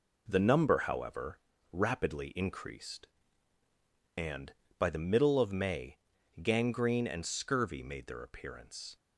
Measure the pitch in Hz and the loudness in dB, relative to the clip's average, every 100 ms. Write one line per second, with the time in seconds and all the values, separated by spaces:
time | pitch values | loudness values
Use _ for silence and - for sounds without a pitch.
0 | _ _ - 92 101 147 143 73 - 64 | _ _ 2 4 8 6 6 4 2 -2
1 | 60 60 65 - _ _ _ 85 107 127 | -4 -6 -8 -10 _ _ _ 0 0 2
2 | 85 73 71 - 92 - - 53 - - | -2 -2 -6 -2 -2 -4 -12 -12 -14 -14
3 | - _ _ _ _ _ _ _ _ _ | -18 _ _ _ _ _ _ _ _ _
4 | _ - 80 69 67 - _ _ 90 80 | _ -8 -6 -8 -12 -18 _ _ -2 0
5 | 85 110 147 139 107 95 98 80 65 - | 2 4 4 4 2 0 -2 -2 -8 -16
6 | _ _ _ - 85 113 120 117 120 120 | _ _ _ -4 2 2 2 2 2 2
7 | 117 82 82 - - 135 117 69 64 69 | 0 -4 -4 -6 -2 0 0 -4 -8 -10
8 | 65 60 62 - 69 60 65 - - - | -8 -10 -10 -12 -12 -12 -14 -14 -14 -16
9 | _ | _